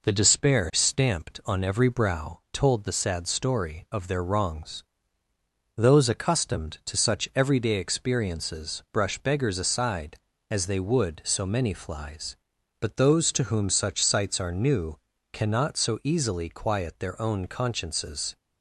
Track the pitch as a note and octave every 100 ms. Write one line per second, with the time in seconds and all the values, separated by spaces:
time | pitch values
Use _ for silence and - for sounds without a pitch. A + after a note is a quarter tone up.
0 | - G2+ G2+ - C#3+ C3 E2 - - -
1 | C3 E2+ - - - F#2+ F#2+ G2+ B2+ A#2+
2 | G#2 E2+ D#2+ E2 _ - C#3 A#2+ G2+ -
3 | G#2 F2+ F2 - C3 B2+ E2 D#2 - A2
4 | F2+ F2+ F2 G#2 F#2+ D#2 D#2+ - _ _
5 | _ _ _ _ _ _ _ - A#2 D3
6 | A#2+ A2 - E3+ - F#2 D#2+ - - -
7 | - G2+ - C3 C3+ C3+ A2+ G#2 - -
8 | B2+ B2 G2+ E2+ - E2 D#2 - _ A2
9 | G2 - C3+ D3 A#2+ F#2 F2+ - B2 F#2
10 | D2+ - _ _ _ G#2+ F2+ F#2+ F#2 B2+
11 | F#2 D#2 - - F#2+ A#2 B2 F2 - D2+
12 | D2 D#2 - - _ _ _ _ A2 -
13 | C3 E3 D#3 - B2+ A2 G2+ - G#2 -
14 | - A2 G2+ - F2+ F2+ C3 A#2+ D#2+ D#2
15 | _ _ _ - G#2+ A2+ D3 - - A2
16 | C3+ E3+ A#2+ F2+ E2 - A2+ G2+ E2 -
17 | F#2+ - A2+ G2+ F2+ - B2 A2 E2 -
18 | - - - - _ _